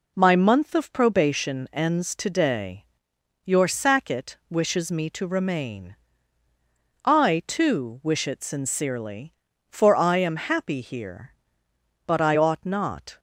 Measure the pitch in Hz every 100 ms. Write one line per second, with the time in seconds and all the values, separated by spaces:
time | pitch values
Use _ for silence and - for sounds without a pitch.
0 | _ - 185 180 196 254 302 339 - -
1 | 233 180 147 139 - 131 131 143 165 170
2 | 180 - 208 180 151 117 98 95 _ _
3 | _ _ _ _ - 185 180 - 277 269
4 | - 127 - - _ 165 160 180 170 165
5 | 156 - 180 185 185 170 127 101 87 104
6 | _ _ _ _ _ _ _ _ _ _
7 | - 302 247 165 - - 320 185 120 123
8 | 156 156 - 131 - 147 135 - 143 123
9 | 107 104 151 _ _ _ _ - 208 139
10 | 170 180 180 160 - 330 - 139 120 127
11 | 98 87 127 _ _ _ _ _ _ _
12 | - 160 156 151 160 160 185 196 170 82
13 | - -